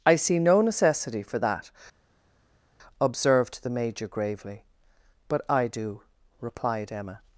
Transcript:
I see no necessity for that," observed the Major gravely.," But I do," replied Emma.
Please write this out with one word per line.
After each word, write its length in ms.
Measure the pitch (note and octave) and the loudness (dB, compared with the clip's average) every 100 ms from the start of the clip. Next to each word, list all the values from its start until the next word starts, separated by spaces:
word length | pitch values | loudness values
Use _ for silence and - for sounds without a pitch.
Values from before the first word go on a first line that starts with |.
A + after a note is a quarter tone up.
I 100 | - | 4
see 240 | E3 - F3 | 4 2 2
no 220 | E3+ F#3+ | 4 4
necessity 600 | A3+ G#3+ F3 D3 - A2 | 4 2 2 2 -6 -8
for 160 | G2+ A#2 | -6 -2
that," 320 | A2 F#2+ - _ - _ _ _ _ _ _ _ _ _ - _ | -2 -2 -8 _ -20 _ _ _ _ _ _ _ _ _ -20 _
observed 640 | C#3 A#2 C#3+ C3 A#2+ - | -2 2 4 4 2 -6
the 60 | B2+ | -6
Major 380 | B2 A#2 G#2+ G#2+ | -4 -6 -8 -8
gravely.," 580 | - G#2 G#2 G2+ G2+ _ _ _ _ _ _ _ | -4 -4 -6 -12 -16 _ _ _ _ _ _ _
But 140 | D3 - | -4 0
I 200 | C#3 A#2+ | 0 0
do," 340 | A2+ A2 G2+ _ _ _ _ | -4 -8 -10 _ _ _ _
replied 500 | A#2+ - B2 A2+ G#2 | -12 -6 -4 -4 -6
Emma. 300 | G#2+ G2+ F#2 _ | -10 -10 -14 _